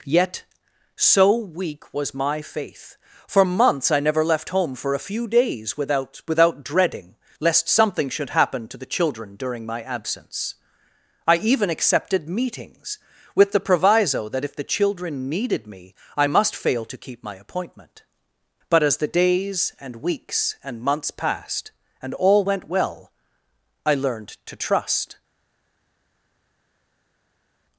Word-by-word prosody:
Yet, 180 +6 +1 0.5
so 205 - +7
weak 175 -8 -7
was 145 0 -3
my 140 +3 -2
faith, 150 - -10 0.3
for 195 -1 +5
months 180 - +3
I 145 - +4
never 155 +2 +1
left 160 -1 0
home 185 -8 -1
for 140 +2 -3
a 140 - -4
few 225 +4 -4
days 220 - +1
without 140 -2 -3
without 165 -2 +3
dreading 150 - -1 0.2
lest 165 +1 +4
something 205 -7 +3
should 145 +1 -5
happen 115 - +1
to - - -12
the 130 - -11
children 115 - -3
during 120 0 -6
my 115 +1 -5
absence. 120 -2 -5 0.7
I 170 0 +7
even 215 -1 +1
accepted 165 +1 +1
meetings 255 - -5 0.3
with 200 0 +6
the 205 - +3
proviso 185 - +3
that 130 +4 -3
if 145 - -9
the 145 - -5
children 175 -9 -2
needed 180 - -2
me 95 -3 -17 0.2
I 145 0 +4
must 205 +9 +3
fail 115 -3 -1
to - - -10
keep 125 -2 -14
my 105 -2 -8
appointment. 100 - -11 0.7
But 165 -2 +5
as 145 -1 +4
the 150 - -1
days 180 +2 +1
and 130 -4 -11
weeks 165 +5 -2
and 125 -5 -9
months 145 +4 -1
passed, 435 - -4 0.3
and - - -7
all 195 +2 +4
went 195 -3 -2
well, 185 +2 -3 0.7
I 150 - +4
learned 125 -7 -4
to - - -11
trust. - - -1
155 Hz, 145 wpm, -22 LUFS, 135-190 Hz, 0.7 s, so